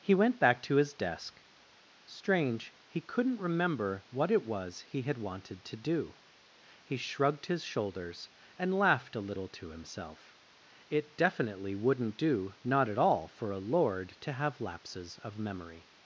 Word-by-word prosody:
He 195 - +7
went 235 +5 +5
back 125 - +6
to 140 - +2
his 145 0 +4
desk. 85 - -5 0.6
Strange, 135 - 0
he 170 - -4
couldn't 245 - 0
remember 165 - 0
what 150 - +1
it 220 -3 +5
was 95 -5 -5
he 135 -2 -5
had 145 -1 -2
wanted 95 -2 -8
to - - -9
do. 150 +7 -2 0.7
He 135 - -4
shrugged 140 +3 +1
his 175 -3 -1
shoulders 90 -4 -5 0.3
and 185 +1 +1
laughed 185 -12 +4
a 110 - -2
little 100 -1 -6
to 90 - -12
himself. 80 0 -12 0.5
It 150 0 -1
definitely 105 - +1
wouldn't 115 0 +1
do 100 -12 +1
not 135 0 +4
at 105 - -4
all - - +5
for - - -6
a 95 - -4
Lord 95 - +1
to 150 - -4
have 145 +3 -2
lapses 90 -4 -9
of 110 -2 -10
memory. 90 -6 -8
125 Hz, 160 wpm, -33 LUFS, 95-155 Hz, 0.7 s, He